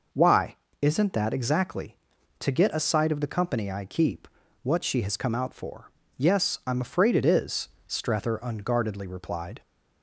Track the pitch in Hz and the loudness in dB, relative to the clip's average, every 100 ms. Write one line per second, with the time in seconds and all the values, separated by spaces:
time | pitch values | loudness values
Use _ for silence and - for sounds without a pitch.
0 | _ 127 170 107 90 - _ _ 151 156 | _ 2 6 6 2 -10 _ _ 0 2
1 | 208 113 107 135 120 160 185 95 78 _ | 0 0 0 0 0 0 0 -4 -8 _
2 | _ _ _ _ - 131 214 156 - 156 | _ _ _ _ -2 2 2 2 0 2
3 | 160 147 143 - 180 120 101 95 101 - | 2 0 -2 -2 0 -2 -2 -4 -4 0
4 | 156 85 - _ _ _ 120 175 - 127 | 0 0 -14 _ _ _ -2 -2 0 -2
5 | 98 - 123 113 127 - - - - _ | -2 -2 -2 -2 -4 -8 -12 -12 -18 _
6 | _ - 147 196 - - - 123 123 - | _ 0 2 2 0 -4 -4 -4 -2 2
7 | 220 180 123 185 - - - _ _ - | 4 4 4 2 0 -8 -8 _ _ -6
8 | - 107 120 110 120 110 101 120 110 101 | -2 -2 -2 -4 -4 -6 -2 0 0 -4
9 | 95 90 - 85 87 113 _ _ _ _ | -8 -8 -6 -6 -6 -12 _ _ _ _